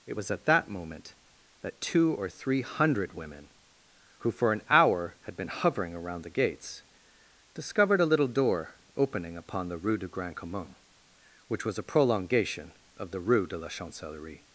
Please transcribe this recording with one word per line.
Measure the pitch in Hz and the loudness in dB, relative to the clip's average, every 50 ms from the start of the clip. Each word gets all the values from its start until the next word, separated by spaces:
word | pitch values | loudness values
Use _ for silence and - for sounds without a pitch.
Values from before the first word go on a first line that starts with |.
| _ | _
It | - 117 | -6 -6
was | 107 101 - | -6 -2 -4
at | 104 87 - | -4 -2 4
that | - 156 165 - - | 4 4 4 4 -2
moment | 104 92 85 80 80 - - - - _ _ _ _ _ _ _ _ _ | -8 -8 -8 -8 -12 -12 -14 -18 -20 _ _ _ _ _ _ _ _ _
that | - 98 - _ | -10 -10 -8 _
two | - - - 170 165 160 151 | -8 2 4 4 4 4 2
or | - 98 90 | 0 -4 -6
three | - - - 135 131 135 | -8 -6 -2 0 0 0
hundred | 117 - - - 151 160 139 101 92 - - | -2 -4 2 4 4 4 4 2 0 -4 -6
women, | 85 82 76 73 71 71 - - - _ _ _ _ _ _ _ _ _ _ _ _ | -12 -12 -12 -14 -16 -18 -20 -20 -20 _ _ _ _ _ _ _ _ _ _ _ _
who | - 120 | -4 -4
for | 110 - 131 110 107 | 0 2 2 2 2
an | 107 - - | 0 0 4
hour | 151 160 165 127 98 87 87 85 - - | 6 6 8 6 4 2 -2 -6 -10 -12
had | - - 90 | -16 -14 -10
been | - 95 | -8 -8
hovering | 82 - - - - - 107 92 85 85 | -8 -6 0 0 0 2 0 -4 -4 -6
around | 85 85 87 87 85 82 | -8 -8 -8 -8 -8 -10
the | 85 | -6
gates, | - 127 131 95 76 - - - - - - _ _ _ _ _ _ _ - _ _ _ _ _ _ | -2 0 0 0 -2 -6 -12 -14 -14 -16 -18 _ _ _ _ _ _ _ -20 _ _ _ _ _ _
discovered | - 147 - - - 202 190 202 185 | -12 -12 -4 2 2 4 6 6 4
a | 175 | 6
little | 156 156 151 147 | 4 4 4 4
door | 127 110 135 135 120 95 85 80 - - - - - _ | 2 2 2 2 4 2 0 -2 -8 -14 -20 -20 -12 _
opening | - 139 135 - 101 87 82 85 | 0 0 0 0 -6 -6 -6 -10
upon | 85 - - - 98 90 87 | -12 -10 -6 -6 -4 -4 -4
the | 87 | -6
Rue | 82 87 107 110 | -4 0 0 0
du | 98 95 | 0 -2
Grand | 90 - 95 90 87 85 | -6 -6 -6 -6 -6 -8
Commun, | - - 85 92 98 82 - - _ _ _ _ _ _ _ _ _ _ - - - _ | -10 -10 -8 -8 -8 -8 -10 -16 _ _ _ _ _ _ _ _ _ _ -20 -20 -20 _
which | _ 113 104 - | _ -6 -4 -4
was | 113 98 | -4 -6
a | - - | -6 -10
prolongation | - - 156 139 123 113 101 92 87 123 120 98 - - - 78 78 - - _ _ _ | 2 4 4 6 6 4 2 0 2 2 2 2 0 -4 -8 -10 -16 -20 -20 _ _ _
of | - 107 85 | -12 -10 -8
the | 90 92 | -8 -4
Rue | 87 104 123 110 92 | 2 4 4 4 2
de | 80 95 | 0 -6
la | 82 80 | -8 -8
Chancellerie. | 80 - - 80 78 - - - 78 76 76 76 80 78 - - _ | -8 -8 -10 -10 -10 -10 -12 -12 -12 -12 -12 -12 -14 -16 -18 -20 _